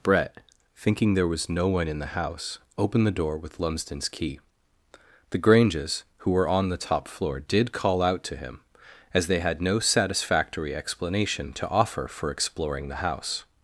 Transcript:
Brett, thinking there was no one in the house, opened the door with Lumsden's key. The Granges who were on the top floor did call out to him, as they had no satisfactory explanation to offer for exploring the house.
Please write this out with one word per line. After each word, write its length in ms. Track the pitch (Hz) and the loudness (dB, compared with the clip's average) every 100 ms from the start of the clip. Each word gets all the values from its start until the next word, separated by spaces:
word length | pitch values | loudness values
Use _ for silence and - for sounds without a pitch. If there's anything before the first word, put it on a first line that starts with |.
Brett, 360 | 98 95 71 - _ _ _ | 4 2 2 -8 _ _ _
thinking 380 | - - 104 110 | -4 -2 2 2
there 140 | 95 87 | 4 2
was 220 | 82 - | 0 -2
no 180 | 85 92 | 0 0
one 200 | 92 82 | 0 -2
in 120 | 76 | -4
the 80 | 73 | -6
house, 520 | 90 76 - - - _ - | -4 -4 -6 -10 -12 _ -2
opened 280 | 104 117 | 0 2
the 60 | 107 | 2
door 260 | 90 78 78 | 2 -2 -2
with 220 | 82 - | -8 -4
Lumsden's 500 | 85 80 - 71 - | -2 -2 -6 -6 -8
key. 300 | - 82 - _ _ _ _ _ - _ _ _ | -4 -6 -6 _ _ _ _ _ -20 _ _ _
The 80 | 95 | 2
Granges 680 | 107 113 113 80 69 - - _ | 8 8 8 2 -4 -8 -10 _
who 140 | 95 | 0
were 160 | 92 82 | 2 2
on 220 | 95 95 | 2 0
the 80 | 87 | -2
top 300 | - 76 - | -2 -2 -4
floor 320 | - 87 69 | -6 -4 -4
did 340 | 69 101 117 | 0 2 2
call 300 | - 101 90 | 0 0 4
out 220 | 90 90 | 2 0
to 120 | - 71 | -6 -10
him, 240 | 65 - _ _ - - _ | -10 -14 _ _ -20 -20 _
as 140 | 92 82 | 0 2
they 120 | 87 | 0
had 220 | 87 80 | 0 0
no 180 | 90 107 | 0 2
satisfactory 920 | - - 98 - - 85 - - 76 | 2 2 2 -2 0 0 0 -4 -6
explanation 760 | 71 - - 87 101 101 - 76 | -6 -8 -6 -2 0 -2 -4 -8
to 140 | - - | -8 -2
offer 400 | 95 110 - 64 | 2 2 -2 -8
for 220 | - 78 | -6 -6
exploring 580 | 71 - - 78 69 69 | -4 -6 -4 -4 -4 -6
the 80 | 69 | -4
house. 480 | 87 69 - - - _ | -4 -4 -6 -8 -10 _